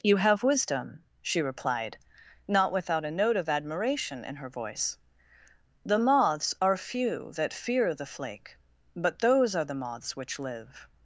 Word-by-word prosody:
"You 205 Hz, -1 st, +7 dB
have 210 Hz, +1 st, +5 dB
wisdom," 270 Hz, +1 st, +1 dB, 0.2 s
she 170 Hz, -4 st, +1 dB
replied, 130 Hz, -5 st, -3 dB, 0.5 s
not 195 Hz, -1 st, +4 dB
without 165 Hz, -4 st, -1 dB
a 150 Hz, -, -4 dB
note 210 Hz, +7 st, +2 dB
of 175 Hz, -4 st, -2 dB
admiration 150 Hz, -, -2 dB
in 135 Hz, -, -9 dB
her 135 Hz, -2 st, -10 dB
voice. 115 Hz, -4 st, -3 dB, 0.9 s
"The 210 Hz, +1 st, +3 dB
moths 240 Hz, -, +4 dB
are 190 Hz, +1 st, +4 dB
few 245 Hz, +6 st, -4 dB
that 155 Hz, -1 st, -2 dB
fear 245 Hz, -6 st, +1 dB
the 145 Hz, -2 st, -9 dB
flake, 125 Hz, -9 st, -10 dB, 0.4 s
but 175 Hz, 0 st, -1 dB
those 245 Hz, -3 st, +5 dB
are 160 Hz, -, +1 dB
the 140 Hz, -1 st, -7 dB
moths 120 Hz, -3 st, -6 dB
which 135 Hz, +1 st, -7 dB
live. 125 Hz, -1 st, -10 dB
165 Hz, 155 wpm, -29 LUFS, 135-210 Hz, 0.9 s, You